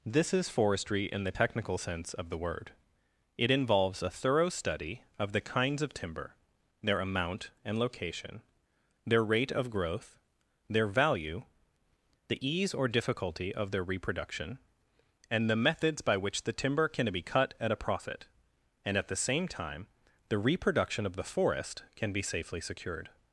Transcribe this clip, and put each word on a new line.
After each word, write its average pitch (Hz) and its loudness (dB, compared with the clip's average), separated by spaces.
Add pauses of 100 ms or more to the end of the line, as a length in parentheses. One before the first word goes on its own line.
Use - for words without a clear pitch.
This 139 2
is 185 2
forestry 101 2
in 101 -4
the 92 -2
technical 113 0
sense 85 -6
of 85 -8
the 87 -6
word. 85 -6 (680)
It 117 2
involves 104 4
a 90 0
thorough 151 2
study 82 -4 (160)
of 101 -2
the 104 2
kinds 139 0
of 139 -4
timber, 76 -8 (440)
their 101 2
amount 92 -2 (140)
and 107 -2
location, - -4 (640)
their 113 6
rate 110 2
of 123 -2
growth, 90 -2 (520)
their 110 4
value, 101 2 (840)
the 120 0
ease 170 0
or 131 0
difficulty 101 0
of 101 -2
their 95 0
reproduction, 90 -4 (680)
and 113 4
the 110 6
methods 156 2
by 107 4
which 98 -2
the 113 -2
timber 143 0
can 123 0
be 92 -4
cut - 2
at 110 0
a 104 2
profit - -4 (580)
and 101 2
at 95 0
the 95 -2
same 160 0
time 76 -8 (400)
the 107 2
reproduction 120 2
of 92 -4
the 87 -6
forest 120 0 (140)
can 104 -2
be 98 0
safely 85 -4
secured. 87 -8 (240)